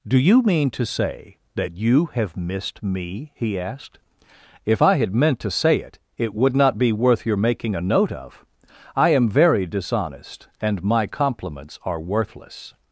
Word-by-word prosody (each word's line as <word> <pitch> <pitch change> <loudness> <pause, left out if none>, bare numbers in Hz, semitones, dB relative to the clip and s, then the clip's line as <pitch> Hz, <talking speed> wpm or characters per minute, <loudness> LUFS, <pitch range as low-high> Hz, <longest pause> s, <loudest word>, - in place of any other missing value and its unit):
"Do 130 - +3
you 195 - +6
mean 165 - +2
to 120 +2 -3
say 110 - -5 0.2
that 85 - -4
you 120 - +3
have 110 -8 -3
missed 95 +1 -6
me?" 95 - -6
he 105 -5 -3
asked. 125 +11 -9 0.7
"If 110 -1 +1
I - - +6
had 110 -6 -1
meant 135 +1 +2
to - - -4
say - - +3
it, - - -17 0.2
it 115 -3 -2
would 130 +4 +2
not 135 -1 +4
be 125 -2 +3
worth 120 +1 +2
your 110 -2 +1
making 115 0 -1
a 85 - -3
note 90 - +1
of. - - -13 0.5
I - - +5
am 125 -4 +4
very 140 - +4
dishonest 90 - -5
and 105 -4 -2
my 110 +2 +1
compliments 100 - -5
are 85 -3 -4
worthless." 100 +6 -6
110 Hz, 175 wpm, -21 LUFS, 95-130 Hz, 0.7 s, you